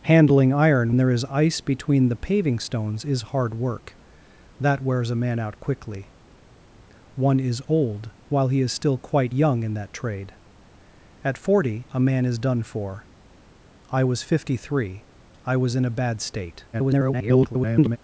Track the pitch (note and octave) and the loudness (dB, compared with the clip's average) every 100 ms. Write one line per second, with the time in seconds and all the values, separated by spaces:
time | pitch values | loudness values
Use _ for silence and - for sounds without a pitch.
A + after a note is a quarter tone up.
0 | - D#3+ D3 C#3 C3 C#3 D#3 C3+ A#2 B2 | 6 6 8 6 4 4 4 4 2 2
1 | C3 A#2+ A#2 C#3 D#3+ - - C3 - C#3 | 2 2 -2 0 0 0 -4 -4 2 2
2 | B2+ A#2 - G#3 E3 A#2 - A#2 G#2+ A2 | 2 0 -2 -2 0 -2 -4 -4 -4 -6
3 | C#3+ C3 G#2+ C3+ A#2+ A2+ B2 A2 - - | -4 -6 -4 -4 -4 -4 -6 -6 -14 -20
4 | - - - - - - C#3 C#3 C3 B2+ | -20 -20 -20 -20 -20 -2 -2 0 0 -2
5 | A#2 A#2 B2 A#2 A2 - - C3+ - G2 | -2 -2 -2 -2 -6 -8 -6 -6 -8 -14
6 | G2 - - - - - - - - - | -14 -20 -20 -20 -20 -20 -20 -20 -20 -20
7 | - - C3+ C3+ C3 A#2+ - D#3+ B2 G#2 | -16 -2 2 2 0 -4 -2 0 0 -4
8 | A2 - - C#3 C3 C3+ B2+ - D3+ C3 | -12 -18 -4 0 2 0 -2 -2 -2 -2
9 | - C#3+ B2+ B2+ D#3 A#2+ A2 G#2+ G2+ - | 0 0 0 2 2 2 -2 -6 -8 -8
10 | A#2+ G2 G2 - - - - - - - | -8 -8 -12 -18 -20 -20 -20 -20 -20 -20
11 | - - C#3 B2+ - G3+ C3 G#2+ B2 C3 | -20 -6 -6 -4 2 2 2 -4 -6 0
12 | C3 C3 B2+ A#2 C3 A#2+ A2 A2 G2+ G2 | 2 2 0 -2 -2 -2 -4 -6 -6 -10
13 | - - - - - - - - - C3 | -16 -20 -20 -20 -20 -20 -20 -20 -4 0
14 | C3 B2 - D#3+ - B2+ - C#3+ G2+ G2 | 0 -2 0 -2 0 -6 -2 -4 -4 -10
15 | - - - - - C3 B2+ B2+ B2 A#2 | -20 -20 -20 -12 -2 0 0 0 -2 -2
16 | B2 A2 - A2 F2 - - A2+ C3+ C#3 | -4 -4 -8 -8 -10 -14 -10 -2 0 2
17 | C3 C3+ G#2 B2+ C3 B2+ A2+ A#2 B2+ A#2 | 2 -2 2 4 4 0 0 2 2 2